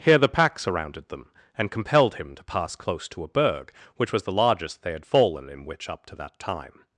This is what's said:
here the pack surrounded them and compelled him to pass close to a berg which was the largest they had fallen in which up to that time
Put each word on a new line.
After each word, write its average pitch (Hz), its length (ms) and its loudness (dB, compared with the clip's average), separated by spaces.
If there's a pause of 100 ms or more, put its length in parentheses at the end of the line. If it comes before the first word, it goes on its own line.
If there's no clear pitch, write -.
here 160 140 8
the 135 100 6
pack 165 300 2
surrounded 78 520 -6
them 69 180 -14 (280)
and 107 140 -2
compelled 120 460 2
him 71 180 -12
to - 100 -20
pass 87 320 -4
close - 340 -6
to 87 140 -10
a 78 40 -10
berg 80 440 -2 (260)
which 120 140 0
was 107 120 -2
the - 80 -6
largest 101 500 0
they 87 120 -6
had 78 120 -10
fallen 80 460 2
in 69 160 -14
which - 240 -12
up - 160 -12
to - 100 -18
that 73 240 -14
time 76 460 -10 (120)